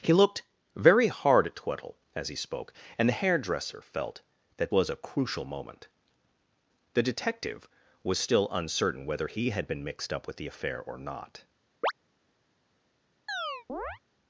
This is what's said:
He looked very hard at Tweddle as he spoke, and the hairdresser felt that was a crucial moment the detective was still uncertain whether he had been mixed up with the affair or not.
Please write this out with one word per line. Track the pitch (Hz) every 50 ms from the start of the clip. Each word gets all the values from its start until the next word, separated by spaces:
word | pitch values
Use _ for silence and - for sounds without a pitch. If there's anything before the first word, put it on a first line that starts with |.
He | - - 165
looked | 185 202 196 - - - _ _ _ _ _ _
very | - 104 156 190 233 247
hard | 185 - - - 143 131 107 82
at | 85 _
Tweddle | - - - 71 - - - - _ _ _ _
as | - 71
he | 76 71
spoke, | - - - - - - - _ - - - -
and | - 117
the | 120 113
hairdresser | - 185 190 175 156 110 90 82 73 - - - -
felt | - _ - 76 65 57 - - _ _ _ _ _ _ _
that | - 85 -
was | 107 98 87 -
a | 71
crucial | - - - - 143 131 113 - - 69
moment | 67 71 71 - - - _ - - _ _ _ _ _ _ _ _ _ _ _ _ _ _ _ _ _ _ _ _ _
the | 123
detective | 117 123 120 - - 226 226 - - 67 55 55 - _ _ _ _ _ _ _ _
was | 90 92 -
still | - - 123 104 98 -
uncertain | - 92 82 78 - - 107 90 65 64 67
whether | 73 76 73 80
he | 76 - 107 120 120
had | 104 95 78
been | - 78 73 -
mixed | 73 - - - -
up | - 71 -
with | - -
the | - 76
affair | 71 - - - 71 64 62
or | - - 64
not. | 64 - 71 - - - - _ - _ _ _ _ _ _ _ _ - - - _ _ _ _ _ _ _ _ _ _ _ _ _ _ _ _ _ _ _ _ _ _ _ _ _ _ - 784 719 659 587 554 508 466 - 269 339 453 605 932 988 _ _ _ _ _